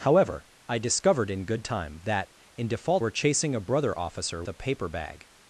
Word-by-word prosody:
However - - +5 0.2
I 120 -1 0
discovered 120 - +4
in 95 -1 -4
good 110 +2 -2
time 80 -7 -5
that, 100 -5 -1 0.2
in 120 -1 -2
default 160 +11 +1
were - - 0
chasing 145 -1 +3
a 115 - -2
brother 95 - +1
officer 85 - -4
a - - -6
paper 130 -8 -3
bag. 80 - -9
115 Hz, 185 wpm, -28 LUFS, 95-135 Hz, 0.2 s, However